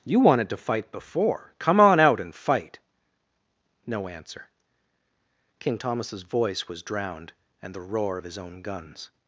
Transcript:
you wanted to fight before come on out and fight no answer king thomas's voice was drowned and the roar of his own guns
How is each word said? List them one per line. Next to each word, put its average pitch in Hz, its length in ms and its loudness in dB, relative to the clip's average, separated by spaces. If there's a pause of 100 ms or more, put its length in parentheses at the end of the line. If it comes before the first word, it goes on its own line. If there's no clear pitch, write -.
you 156 160 2
wanted 131 300 6
to 101 80 -4
fight 113 340 -4
before - 680 -4
come 185 200 4
on 196 200 8
out 143 200 6
and 85 140 -10
fight - 460 -4 (1040)
no 104 220 -6
answer - 400 -16 (1120)
king 123 180 -4
thomas's 117 460 -6
voice 104 440 -2
was 85 140 -12
drowned 92 520 -8 (280)
and 92 140 -14
the 95 60 -12
roar 98 360 -4
of 90 80 -10
his 87 140 -12
own 90 240 -14
guns 87 500 -12 (160)